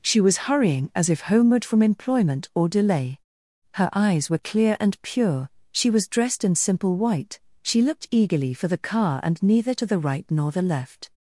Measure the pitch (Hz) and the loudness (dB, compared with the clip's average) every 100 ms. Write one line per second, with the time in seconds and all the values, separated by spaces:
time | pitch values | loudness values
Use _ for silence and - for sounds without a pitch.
0 | - 226 190 180 - 285 214 135 143 - | 2 4 4 2 -2 2 2 0 -2 -2
1 | 170 156 - 220 240 247 - 220 214 208 | 0 -2 2 4 4 2 2 2 2 0
2 | - 254 175 139 - 170 170 202 202 160 | -2 0 0 -2 -4 -2 0 2 0 0
3 | 127 135 _ _ _ _ _ - 185 196 | -2 -10 _ _ _ _ _ -2 -2 0
4 | 208 165 - 165 - 214 220 214 208 - | 0 0 0 -4 -2 0 0 2 -2 -2
5 | - - 220 135 139 - _ - 247 220 | -8 -2 0 -2 -6 -14 _ -2 0 0
6 | 185 233 247 - 202 170 - 185 190 180 | 0 -2 -2 -2 0 0 0 -2 -2 -2
7 | 233 165 - - _ _ - 226 254 311 | -2 -2 -6 -16 _ _ -2 2 2 -2
8 | - 233 202 156 131 127 175 175 - 226 | -2 0 2 0 -2 -4 -4 -4 -2 -2
9 | 196 135 - 165 196 226 226 254 214 190 | 0 -2 -2 0 2 2 0 -4 -2 -2
10 | 151 135 - 156 147 165 185 143 127 - | -2 -4 -2 -2 -2 -2 -2 -2 -6 -16
11 | - _ _ | -20 _ _